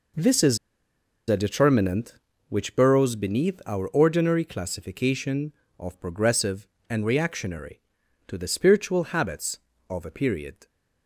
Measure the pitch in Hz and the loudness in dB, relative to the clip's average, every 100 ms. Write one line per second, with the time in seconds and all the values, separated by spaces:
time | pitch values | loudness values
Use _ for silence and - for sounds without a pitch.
0 | _ 156 196 262 147 117 _ _ _ _ | _ 0 2 4 4 2 _ _ _ _
1 | _ _ - 101 101 - 143 123 92 95 | _ _ -2 0 0 4 4 4 2 -2
2 | 120 _ _ _ _ 104 - - 131 135 | -6 _ _ _ _ -6 -2 2 4 6
3 | 135 113 101 107 180 185 - 101 95 139 | 2 -2 -2 0 -2 -4 -8 -6 -2 4
4 | 160 165 165 165 160 107 87 - - - | 4 4 0 0 -4 -8 -8 -8 -10 -2
5 | 127 135 143 139 147 _ _ _ 90 - | -2 0 -4 -4 -6 _ _ _ -12 -10
6 | 90 85 113 117 104 98 _ _ _ 113 | -12 0 0 0 -2 -6 _ _ _ -4
7 | 107 131 165 - 98 82 69 - _ _ | 0 0 -2 -6 -8 -8 -12 -18 _ _
8 | _ _ - 92 87 - 175 202 - 180 | _ _ -12 -10 -6 2 4 4 2 -4
9 | 170 170 110 73 - - _ _ _ 92 | -2 -4 -4 -6 -10 -10 _ _ _ -10
10 | 85 - 135 87 71 - _ _ _ _ | -10 -4 -2 -2 -8 -16 _ _ _ _